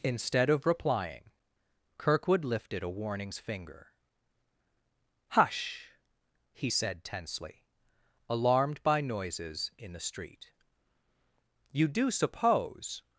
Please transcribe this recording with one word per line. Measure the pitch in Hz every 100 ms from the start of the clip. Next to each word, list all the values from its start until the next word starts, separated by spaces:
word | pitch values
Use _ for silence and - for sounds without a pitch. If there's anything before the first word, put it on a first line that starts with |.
Instead | 135 123 - 127 131
of | 151
replying, | 165 170 156 117 87 62 - _ _ _ _ _ _ -
Kirkwood | - 151 - 185
lifted | 139 110 - 98
a | 90
warnings | 92 107 101 101 -
finger. | - 101 80 71 - _ _ _ _ _ _ _ _ _ _ _ _ _ _
"Hush!" | - 156 - - - - _ _ _ _ _ _
he | - 127
said | - 110 85
tensely, | - 98 82 - 78 - _ _ _ _ _ _ -
alarmed | 117 123 127 143 147
by | 151 151
noises | 139 107 92 - 82 78 - _
in | 104
the | 85
street. | - - 85 - - _ _ _ _ _ _ _ _ _ _ _ _
"You | 139 156
do | 156 262
suppose | - 147 - 233 170 87 - - - _